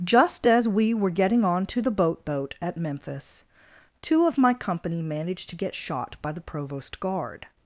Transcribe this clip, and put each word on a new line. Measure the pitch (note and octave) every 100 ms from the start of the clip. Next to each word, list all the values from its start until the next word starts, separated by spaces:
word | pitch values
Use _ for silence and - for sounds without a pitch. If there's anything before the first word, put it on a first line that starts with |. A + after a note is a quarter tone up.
Just | F3 A#3 F4 - B3
as | A#3 A3+
we | G3+ A3
were | A3+ G3
getting | E3+ F#3+ A#3
on | G3 F3 F#3+
to | B3
the | B3
boat | G3 E3 E3
boat | - C#3+ C#3 -
at | F3
Memphis | E3 E3 C#3+ - C#3 - - _ _ _ - _ _
two | - D#4+
of | E4+
my | - B3+
company | B3 - E3+ E3+ E3+
managed | D#3+ D3+ E3 F#3 -
to |
get | E3+ F#3+
shot | - - C#3 A#2+ -
by | D3
the | D#3
provost | - D3+ C#3 C#3 - -
guard. | F#3 F#3+ B2 E2 - _